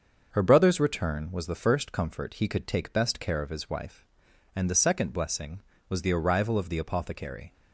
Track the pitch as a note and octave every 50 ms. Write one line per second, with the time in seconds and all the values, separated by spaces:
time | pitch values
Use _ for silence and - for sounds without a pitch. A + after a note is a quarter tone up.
0 | _ _ _ _ _ _ - G#2+ F#2+ F2+ C3 D#3 F#3 F3+ F3 - D3 C#3+ - -
1 | F2+ D#2+ D2+ D2+ D2+ E2+ F#2 F2+ E2 - E2 - - A2+ B2+ C#3+ - - - -
2 | F2 D#2 - - C#2 - - - A2 G2+ - F#2+ - - - F2+ D#2 - _ A2
3 | A#2 - - - - - E2 D2+ D2 C#2 D#2+ D2+ - _ D#2+ D2 - - - -
4 | _ _ _ _ _ _ _ _ _ _ _ F#2+ F#2+ F2 F#2 - - E3+ F#3 -
5 | G#2 D2 - F2 D#2+ - - - D#2+ D2 E2+ G2+ - _ _ _ _ _ F#2+ F2+
6 | E2 F#2+ F2 E2+ D#2 F2 F2+ F#2+ G#2+ G#2+ A2+ G#2 F2+ E2 E2+ D#2+ D#2 - - F2
7 | D#2 - - - - C#2 B1 A1+ - - _ _ _ _